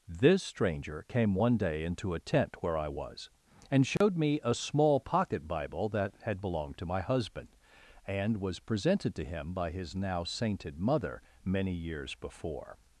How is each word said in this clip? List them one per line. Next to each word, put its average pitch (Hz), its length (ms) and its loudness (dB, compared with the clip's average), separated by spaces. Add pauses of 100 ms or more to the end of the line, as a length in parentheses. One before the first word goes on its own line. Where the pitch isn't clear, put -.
This 127 340 6
stranger 78 640 -2
came 107 320 2
one 117 220 4
day 80 260 0
into 87 320 -2
a 82 40 -4
tent - 440 0
where 85 120 0
I 76 120 0
was, 69 420 -8 (400)
and 135 160 6
showed 202 320 2
me 147 260 2
a 120 120 2
small 147 440 4
pocket 113 480 -2
bible 80 420 -2
that 101 340 0
had 98 180 -4
belonged 82 380 -4
to 92 80 -6
my 92 140 -2
husband, 117 540 -4 (520)
and 98 300 0
was 95 220 -4
presented 120 540 0
to 80 120 -6
him 80 280 -6
by 87 160 -2
his 87 260 -8
now 92 280 -2
sainted 90 560 -4
mother 101 420 -2 (240)
many 95 280 0
years 80 420 -6
before. 71 640 -10 (220)